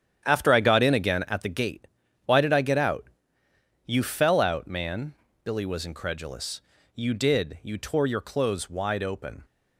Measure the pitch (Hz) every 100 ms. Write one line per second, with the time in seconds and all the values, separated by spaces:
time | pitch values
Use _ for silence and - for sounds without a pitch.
0 | _ _ - 143 151 120 113 110 131 131
1 | 95 90 - 104 104 87 113 - _ _
2 | _ _ - 131 147 147 131 139 135 76
3 | - _ _ _ _ _ _ _ - 123
4 | 117 - 151 180 95 82 - 90 85 95
5 | 147 - _ _ - 110 95 90 85 78
6 | 90 82 80 64 - - _ _ _ -
7 | 120 107 139 135 80 80 104 107 - 156
8 | 139 113 - 143 127 98 - 87 101 104
9 | 95 95 69 - - _ _